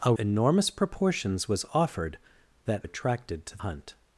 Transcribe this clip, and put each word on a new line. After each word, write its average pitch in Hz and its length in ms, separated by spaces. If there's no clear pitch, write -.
A 123 140
enormous 113 540
proportions - 760
was 101 260
offered 87 440
that 104 220
attracted 87 680
to - 100
hunt. 80 380